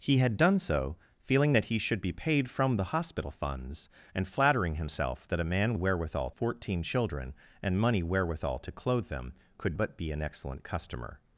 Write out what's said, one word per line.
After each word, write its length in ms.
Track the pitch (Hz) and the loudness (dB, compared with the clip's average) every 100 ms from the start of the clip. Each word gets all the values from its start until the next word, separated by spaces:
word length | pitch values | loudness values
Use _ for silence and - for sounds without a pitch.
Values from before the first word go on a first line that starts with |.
He 160 | - 135 | 4 4
had 180 | 127 | 4
done 220 | 104 170 196 | 4 4 4
so, 400 | - 73 67 78 _ _ | 2 0 0 -6 _ _
feeling 300 | - 131 147 | 2 4 6
that 140 | 123 - | 4 4
he 120 | 113 | -2
should 220 | - 107 | 0 0
be 140 | 92 | -2
paid 360 | 82 160 147 127 | -2 0 2 0
from 260 | - 135 113 | 0 0 2
the 60 | 95 160 | 0 -2
hospital 340 | 170 - - | -4 -6 -6
funds, 600 | - 71 67 65 73 - - - | -4 -4 -4 -8 -10 -12 -18 -8
and 120 | 92 95 | -4 -4
flattering 500 | - 139 135 87 78 | 4 4 4 2 0
himself 520 | 78 - 67 64 - | -4 -2 -2 -4 -4
that 140 | 85 | -2
a 20 | |
man 300 | 82 92 110 | 0 2 2
wherewithal 560 | 107 95 90 80 80 64 | 0 0 0 -2 -4 -6
fourteen 520 | - 117 117 - 90 | -4 -4 -4 -4 -4
children, 520 | 80 127 110 73 65 - - - | -2 -2 -2 -4 -8 -12 -20 -6
and 160 | 95 92 | -2 2
money 240 | 117 110 | 2 2
wherewithal 560 | 82 95 87 78 73 64 | 2 0 0 -2 -4 -4
to 120 | - | -8
clothe 380 | - - 123 - | -6 -2 -2 -2
them, 240 | 67 64 - _ - | -8 -8 -14 _ -6
could 200 | 95 78 | -4 -2
but 200 | 107 - | -4 -4
be 140 | 80 | -4
an 120 | 76 | -2
excellent 400 | 76 - 69 67 | -4 -6 -10 -10
customer. 560 | - 85 - 62 58 - _ | -6 -8 -6 -10 -10 -14 _